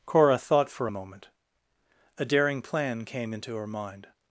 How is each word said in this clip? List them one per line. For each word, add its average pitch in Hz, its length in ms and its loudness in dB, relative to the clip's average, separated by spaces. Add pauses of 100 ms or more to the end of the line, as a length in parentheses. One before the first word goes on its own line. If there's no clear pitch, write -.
Cora 143 320 6
thought 143 320 2
for 123 160 -6
a 110 80 -4
moment. 95 380 -14 (880)
A 143 60 -2
daring 143 360 2
plan 127 440 -6
came 117 280 -8
into 110 220 -10
her 107 120 -8
mind. 101 420 -10 (220)